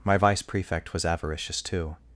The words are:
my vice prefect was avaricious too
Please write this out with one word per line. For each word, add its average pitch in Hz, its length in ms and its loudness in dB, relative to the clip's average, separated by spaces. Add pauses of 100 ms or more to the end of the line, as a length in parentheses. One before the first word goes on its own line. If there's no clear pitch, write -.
my 101 140 6
vice 101 240 4
prefect - 520 -4
was 85 120 -2
avaricious 82 560 -4
too 80 340 -4 (200)